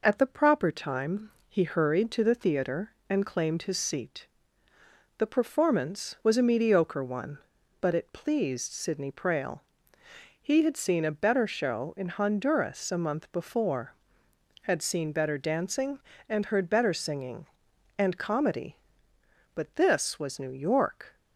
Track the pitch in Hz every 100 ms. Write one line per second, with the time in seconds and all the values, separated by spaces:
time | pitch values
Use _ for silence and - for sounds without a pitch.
0 | 214 208 262 - 294 302 170 - 147 131
1 | 143 202 214 _ _ - 175 - 151 165
2 | 226 - 220 240 190 143 131 139 214 _
3 | _ 196 196 - 160 165 - 185 - 147
4 | 110 - - _ _ _ _ _ - _
5 | _ - 220 - 233 - 330 208 135 202
6 | - - 220 226 240 233 226 190 160 143
7 | 127 123 131 147 _ _ _ _ 185 170
8 | - - - 302 156 123 - - - 151
9 | 139 - 185 156 131 - _ _ _ _
10 | - - - _ - 302 311 285 - 175
11 | 156 151 208 254 214 - 139 110 143 -
12 | 180 - 208 208 262 302 151 - - 175
13 | 160 151 - 175 - 233 214 131 - _
14 | _ _ _ _ _ - - 170 - 175
15 | 156 151 156 147 156 160 180 - 269 277
16 | _ - - 214 202 202 175 214 233 165
17 | - 143 127 113 - _ _ _ _ -
18 | 196 180 - 226 285 - - - _ _
19 | _ _ _ _ _ - 156 - 349 156
20 | - - 143 - 131 131 151 262 - -
21 | - _ _